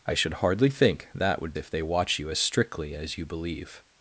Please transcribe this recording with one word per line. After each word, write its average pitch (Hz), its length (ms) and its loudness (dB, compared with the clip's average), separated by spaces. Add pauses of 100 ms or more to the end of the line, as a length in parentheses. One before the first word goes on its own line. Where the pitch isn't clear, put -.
"I - 100 0
should 80 200 0
hardly 104 340 4
think 117 440 4
that 92 280 0
would 80 140 -6
if 78 140 -8
they 82 120 -2
watch 85 380 0
you 76 100 -6
as 78 80 -2
strictly - 560 0
as 76 240 -8
you 85 80 -6
believe. 82 560 -8 (180)